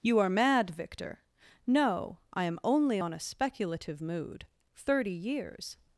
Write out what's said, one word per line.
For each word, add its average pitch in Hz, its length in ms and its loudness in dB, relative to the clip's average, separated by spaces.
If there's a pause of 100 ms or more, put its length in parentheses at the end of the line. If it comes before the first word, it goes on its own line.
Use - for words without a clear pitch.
You 233 140 4
are 196 120 6
mad, 226 420 4
Victor!" - 500 -10 (460)
"No; 247 520 2 (140)
I 180 120 0
am 170 180 -2
only 269 360 4
on 175 160 -2
a 165 60 -10
speculative 165 840 -4
mood. 160 440 -6 (320)
Thirty 269 340 0
years! 196 680 -8 (200)